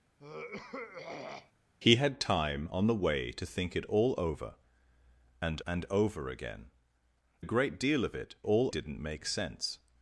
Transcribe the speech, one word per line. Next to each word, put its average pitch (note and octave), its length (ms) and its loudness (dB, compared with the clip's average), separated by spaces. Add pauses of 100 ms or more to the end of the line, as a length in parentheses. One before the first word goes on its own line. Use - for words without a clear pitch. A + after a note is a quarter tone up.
(1900)
He A2+ 100 10
had C3+ 240 0
time D2+ 500 0
on G2 180 2
the A2+ 140 2
way C#2 300 2
to - 140 -8
think - 280 -4
it E2 120 -2
all A2 320 2
over, D2+ 380 -2 (840)
and D#2+ 260 -2
and F2 240 -2
over G2 380 2
again, B1 380 -8 (720)
a E2+ 100 -10
great B2 300 0
deal C3+ 240 4
of D#2 100 -2
it B1+ 280 -8
all G#2+ 280 4
didn't C#2+ 340 -4
make D#2 240 -6
sense. - 540 -4 (220)